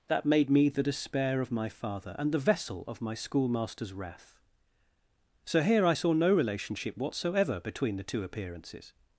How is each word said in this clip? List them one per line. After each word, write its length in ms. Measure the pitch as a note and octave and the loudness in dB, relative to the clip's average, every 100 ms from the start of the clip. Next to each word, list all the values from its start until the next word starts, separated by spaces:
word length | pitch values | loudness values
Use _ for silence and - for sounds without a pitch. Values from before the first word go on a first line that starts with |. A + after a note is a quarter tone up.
| _ | _
That 180 | D#3 | 0
made 240 | D3 D3+ C3+ | 4 4 6
me 200 | C#3 C#3+ | 6 6
the 140 | C#3+ | 2
despair 580 | C#3+ C3+ - C3+ C3+ C3 | -2 -4 -4 -2 0 0
of 100 | B2 | 0
my 180 | A2+ A2 | -2 -4
father 460 | - A2 G2+ F#2+ - | -6 -6 -6 -8 -4
and 120 | D3 | 0
the 80 | D3 | 2
vessel 440 | C3+ G3+ - F2+ G2 | 2 2 -2 -8 -8
of 140 | A#2 | -6
my 120 | A2 | -6
schoolmaster's 800 | A2 - C#3 B2+ A#2+ A2 - G#2 | -6 -2 0 2 0 -2 -6 -8
wrath. 460 | F#2+ F#2 - - _ _ _ _ _ _ _ _ _ _ _ | -8 -10 -12 -20 _ _ _ _ _ _ _ _ _ _ _
So 160 | - E3 | 0 2
here 240 | D#3 A3+ | 4 4
I 80 | F3+ | 4
saw 220 | D#3+ E3+ | 2 2
no 200 | D#3+ E3+ | 4 4
relationship 640 | G3 A#2 G#2 - G#2 A2+ G2+ | 4 2 -2 -6 -6 -6 -4
whatsoever 640 | C3+ - F3 G3 F3+ A2 | -6 -4 -2 0 0 -2
between 360 | A2+ - B2 G2 | -6 -4 -2 -2
the 80 | |
two 200 | F#2+ A#2 | -4 -6
appearances. 680 | F#2 A2 F#2 E2+ - - - _ _ | -4 -6 -8 -10 -12 -16 -16 _ _